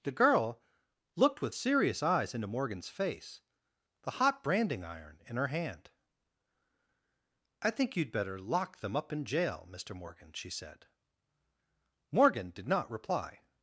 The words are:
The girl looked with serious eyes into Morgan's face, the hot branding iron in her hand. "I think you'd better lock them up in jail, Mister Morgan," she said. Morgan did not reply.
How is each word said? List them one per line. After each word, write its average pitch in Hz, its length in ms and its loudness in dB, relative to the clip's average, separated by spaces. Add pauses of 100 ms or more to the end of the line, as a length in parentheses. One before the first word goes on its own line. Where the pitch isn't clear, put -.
The 143 80 -2
girl 143 500 4 (540)
looked - 260 4
with 120 140 -2
serious 240 500 0
eyes 151 300 2
into 110 140 -4
Morgan's 110 420 -4
face, - 520 -6 (640)
the 131 100 -6
hot 226 300 2
branding 151 420 2
iron 80 420 -12
in 113 100 -4
her 135 120 0
hand. 139 420 -4 (1700)
"I 220 100 0
think 262 260 0
you'd 139 160 0
better 95 260 -2
lock 143 400 -2
them 104 160 -4
up 151 160 -2
in 151 140 -4
jail, 113 440 -2
Mister 92 260 -10
Morgan," 85 380 -14
she - 160 -10
said. - 380 -12 (1300)
Morgan 156 380 6
did 98 180 -10
not 175 200 0
reply. 110 520 -4 (220)